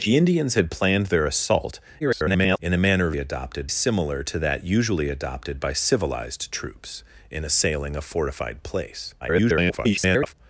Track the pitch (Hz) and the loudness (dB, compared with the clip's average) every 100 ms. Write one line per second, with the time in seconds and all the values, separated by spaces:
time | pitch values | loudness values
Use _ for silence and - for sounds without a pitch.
0 | 104 135 175 170 139 113 82 - 95 98 | 4 4 4 4 2 2 0 0 2 2
1 | 98 82 76 - - 110 - - - - | 2 2 2 -2 0 0 0 -12 -20 -4
2 | 143 - 78 92 95 95 87 87 98 95 | -2 0 2 2 2 2 2 2 4 2
3 | 87 76 69 69 65 73 67 - 127 104 | 2 -2 -4 -6 -6 -8 -6 -2 0 0
4 | 76 69 73 85 78 69 87 104 113 87 | 0 -2 -4 -2 -2 -2 0 0 2 0
5 | 71 69 65 65 - 69 71 69 - 120 | 0 -4 -6 -6 -8 -4 -4 -2 0 2
6 | 78 60 58 - - - - - - - | 0 -4 -8 -10 -8 -8 -10 -12 -16 -16
7 | - - - 78 82 - 87 73 71 73 | -16 -20 -12 -8 -2 0 2 0 -4 -6
8 | - 85 71 - 58 57 - 95 - - | -4 -2 -2 -4 -8 -8 -6 -6 -6 -12
9 | - - - 85 117 80 90 - - 98 | -16 -8 0 4 4 4 2 2 0 2
10 | 92 92 - - | 2 2 0 -6